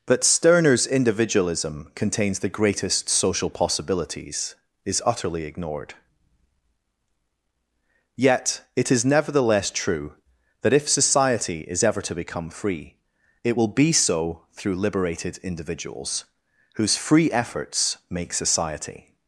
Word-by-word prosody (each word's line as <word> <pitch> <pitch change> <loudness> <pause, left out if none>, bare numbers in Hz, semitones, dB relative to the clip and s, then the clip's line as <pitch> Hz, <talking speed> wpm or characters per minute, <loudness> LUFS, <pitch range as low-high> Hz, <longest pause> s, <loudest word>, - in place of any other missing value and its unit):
That 125 - +2
Stirner's 165 -7 +6
individualism 95 - 0
contains 100 -2 -2
the 100 - -3
greatest 100 0 0
social - - +2
possibilities - - -3 0.3
is - - -1
utterly 85 -1 -2
ignored. 75 0 -9 2.2
Yet, - - +2
it 125 +2 0
is 125 -2 +3
nevertheless 135 - +2
true 75 +1 -4 0.5
that - - +3
if 145 +1 +3
society 135 - +3
is 90 0 -1
ever 105 -1 +1
to 90 - -6
become 85 -1 -8
free, 90 -5 -7 0.5
it 120 0 0
will 115 -2 +2
be 140 +9 +3
so 85 - +2
through 95 -1 -5
liberated 90 -3 -3
individuals, 85 -4 -7 0.5
whose 105 -2 +3
free 155 +1 +3
efforts 120 +1 -1
make 85 -2 -8
society. - - -2
105 Hz, 110 wpm, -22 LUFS, 85-130 Hz, 2.2 s, Stirner's